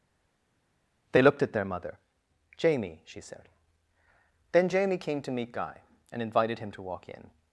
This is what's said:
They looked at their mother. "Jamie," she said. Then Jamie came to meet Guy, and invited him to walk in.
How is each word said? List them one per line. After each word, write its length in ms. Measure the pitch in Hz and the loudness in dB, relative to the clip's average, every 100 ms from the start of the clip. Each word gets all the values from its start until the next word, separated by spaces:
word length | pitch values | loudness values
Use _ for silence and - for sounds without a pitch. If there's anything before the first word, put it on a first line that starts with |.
| _ _ _ _ _ _ _ _ _ _ _ | _ _ _ _ _ _ _ _ _ _ _
They 100 | 127 | 8
looked 200 | 135 143 | 8 6
at 100 | 127 | -2
their 120 | 110 | -2
mother. 340 | 98 90 78 - _ _ _ _ _ - | -4 -6 -8 -14 _ _ _ _ _ 0
"Jamie," 460 | 165 143 92 80 | 0 0 -4 -10
she 160 | - - | -18 -18
said. 280 | - - - _ _ _ _ _ _ _ _ _ _ | -18 -20 -20 _ _ _ _ _ _ _ _ _ _
Then 160 | 170 180 | 2 4
Jamie 300 | 190 196 185 | 2 0 -2
came 240 | 170 147 | -2 -6
to 80 | 139 | -4
meet 220 | 123 120 | -6 -4
Guy, 300 | 107 85 - _ _ _ | -6 -8 -8 _ _ _
and 120 | 117 | -8
invited 360 | 113 113 113 117 | 0 0 0 -4
him 120 | 104 | -10
to 100 | - | -12
walk 260 | 92 87 - | -12 -12 -14
in. 220 | - - _ _ | -18 -20 _ _